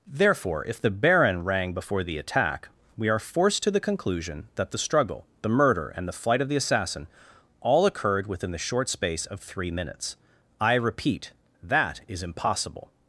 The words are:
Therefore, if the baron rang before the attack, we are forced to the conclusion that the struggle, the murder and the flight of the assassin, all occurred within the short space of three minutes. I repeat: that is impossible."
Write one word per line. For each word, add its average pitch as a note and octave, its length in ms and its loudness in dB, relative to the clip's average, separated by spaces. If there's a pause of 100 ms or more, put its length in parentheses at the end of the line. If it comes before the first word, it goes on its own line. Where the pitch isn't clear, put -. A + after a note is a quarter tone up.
Therefore, C#3+ 580 0
if - 160 -6
the A2+ 100 4
baron G#2+ 520 4
rang F#2 300 0
before F#2 300 -2
the E2+ 140 -4
attack, D2+ 520 -2 (280)
we G#2+ 120 2
are A2 100 4
forced F#3+ 440 0
to G3+ 100 2
the F#3+ 80 0
conclusion E2+ 760 -4
that F#2+ 160 -4
the - 60 -6
struggle, A#2+ 480 0 (160)
the G#2+ 80 0
murder A#2 400 4
and F2+ 180 -6
the E2+ 40 -4
flight B2 300 0
of C3+ 60 0
the C#3+ 80 -2
assassin, G2 520 -2 (540)
all D#3 240 4
occurred G2+ 420 0
within F#2 240 -4
the E2 60 -4
short B2 320 -2
space E2 360 -2
of G2 140 -10
three F2+ 320 -6
minutes. - 440 -6 (440)
I A2+ 140 4
repeat: A#2 580 0 (300)
that A#2+ 460 0
is F2+ 160 -8
impossible." - 680 -4 (200)